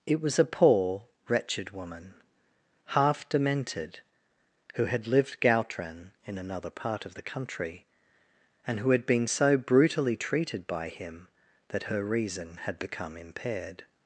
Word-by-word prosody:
It 155 0 +2
was 150 -1 0
a 165 - +8
poor, 95 +3 +4 0.2
wretched - - -1
woman, 90 -1 -13 0.7
half 145 +1 +2
demented, 140 -3 -1 0.8
who - - +1
had 120 -2 -2
lived 135 +3 +3
Gautran 90 -7 +1
in 100 -2 -8
another 95 -1 -8
part - - -5
of - - -13
the - - -12
country, 85 +2 -7 0.8
and 115 -4 -3
who 130 +4 +3
had 125 -1 +4
been 120 -2 +3
so 140 +4 +5
brutally 130 0 +4
treated 125 - -3
by 80 0 -5
him 85 +1 -13 0.4
that - - -4
her 105 -2 -2
reason 95 -6 -3
had - - -6
become 80 +1 -8
impaired. 85 -1 -8
110 Hz, 140 wpm, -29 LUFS, 90-135 Hz, 0.8 s, a